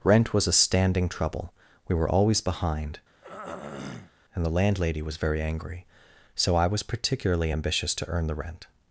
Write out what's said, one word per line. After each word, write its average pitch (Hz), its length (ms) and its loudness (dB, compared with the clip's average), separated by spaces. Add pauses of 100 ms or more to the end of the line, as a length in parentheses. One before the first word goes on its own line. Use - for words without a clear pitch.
Rent 113 300 6
was 101 140 2
a - 60 2
standing 92 540 2
trouble. - 460 -4 (340)
We 92 80 0
were 80 140 2
always 104 320 4
behind, 78 580 -2 (1400)
and 87 100 0
the 82 60 2
landlady 87 520 2
was 78 160 -6
very 78 240 0
angry; 82 440 -6 (480)
so 90 220 0
I 87 120 4
was 101 140 0
particularly 87 720 -2
ambitious 78 460 -2
to - 120 -6
earn 82 200 -2
the 78 80 -2
rent. 80 320 -10 (240)